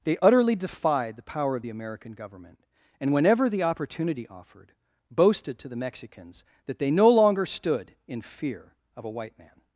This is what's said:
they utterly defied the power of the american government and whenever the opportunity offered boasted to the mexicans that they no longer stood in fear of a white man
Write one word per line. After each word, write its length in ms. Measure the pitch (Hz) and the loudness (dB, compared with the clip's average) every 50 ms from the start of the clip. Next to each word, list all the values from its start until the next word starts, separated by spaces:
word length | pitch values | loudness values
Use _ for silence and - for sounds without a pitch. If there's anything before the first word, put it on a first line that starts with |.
| _ | _
they 140 | 156 160 - | -2 -2 4
utterly 340 | - 196 240 254 240 233 233 | 6 6 6 6 4 2 0
defied 600 | 185 190 180 - - - 160 147 135 120 113 110 | -2 -4 -10 -10 -2 -2 0 0 0 -2 -4 -10
the 80 | 117 _ | -14 _
power 320 | - - 156 143 139 131 | -10 -6 -4 -2 -2 -2
of 80 | 123 | -4
the 80 | 113 117 | -6 -8
american 420 | 110 110 113 110 110 101 - 113 | -10 -10 -10 -10 -12 -12 -14 -18
government 460 | 110 98 110 101 101 92 87 82 - _ _ _ _ _ _ _ _ _ | -16 -14 -16 -16 -16 -20 -20 -20 -20 _ _ _ _ _ _ _ _ _
and 120 | 135 139 | -2 0
whenever 360 | 143 143 151 185 226 226 262 247 | 2 4 4 4 4 4 2 -2
the 140 | 208 190 | 0 -2
opportunity 640 | 175 165 - - 151 - - - 165 170 151 123 113 - | -2 -2 -2 -4 -8 -10 -6 -6 -4 -4 -4 -6 -10 -14
offered 440 | 95 90 90 _ _ 98 92 _ _ _ _ _ _ _ _ _ | -18 -20 -20 _ _ -20 -20 _ _ _ _ _ _ _ _ _
boasted 480 | 120 156 175 202 214 - - 147 123 - | 2 4 4 4 4 2 -6 -12 -12 -12
to 100 | - 131 | -12 -10
the 80 | 123 | -8
mexicans 680 | 117 127 127 - - - 110 - 104 87 87 87 - _ _ _ _ _ | -8 -8 -8 -10 -12 -18 -18 -18 -20 -20 -20 -20 -20 _ _ _ _ _
that 140 | - 127 _ | -12 -6 _
they 120 | 143 139 | 0 2
no 180 | 151 180 214 233 | 4 6 6 8
longer 380 | 240 226 214 208 202 196 185 | 8 8 6 4 4 0 -4
stood 480 | - - - - 175 147 113 92 - _ _ _ | -6 -8 -6 -2 -2 -2 -2 -4 -12 _ _ _
in 140 | - 131 117 | -12 -12 -12
fear 540 | - - - - - 139 110 87 80 _ _ _ _ _ _ | -12 -14 -12 -8 -6 -6 -6 -8 -14 _ _ _ _ _ _
of 100 | 120 110 | -14 -12
a 60 | 110 | -10
white 280 | 110 117 113 110 _ - | -10 -10 -12 -12 _ -20
man 220 | 82 82 _ _ _ _ _ | -20 _ _ _ _ _ _